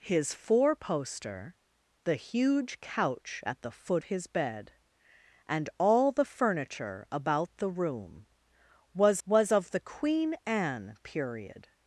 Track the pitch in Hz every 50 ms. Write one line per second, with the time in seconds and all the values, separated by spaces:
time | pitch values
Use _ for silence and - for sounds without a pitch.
0 | - - 185 160 147 - - - - - 220 240 269 294 311 _ - - 180 147
1 | 135 - - - - 110 98 92 98 156 - _ _ _ _ _ _ _ _ _
2 | _ 175 156 - - - - 240 262 269 277 285 254 254 - _ - - - 226
3 | 196 143 123 - _ - - - - 104 123 _ - 120 - - - - 185 165
4 | - - 202 185 180 - - 180 151 123 110 107 104 - _ _ _ _ _ _
5 | _ _ - - _ _ _ _ _ - 151 156 151 - _ - 175 202 220 240
6 | 269 277 269 - 277 - - - 262 220 185 156 131 - - - 123 104 95 98
7 | 107 _ - 147 135 156 147 151 170 - _ - 208 190 180 180 180 160 131 113
8 | 98 82 78 - 107 _ _ _ _ _ _ _ _ _ _ _ _ _ _ 180
9 | 202 208 202 - - 190 214 220 220 202 220 202 180 - - - _ - - -
10 | - 302 311 320 320 320 320 - _ - 226 214 180 147 131 113 98 101 107 _
11 | _ - - 156 139 123 117 113 101 - - 110 - _ _ _ _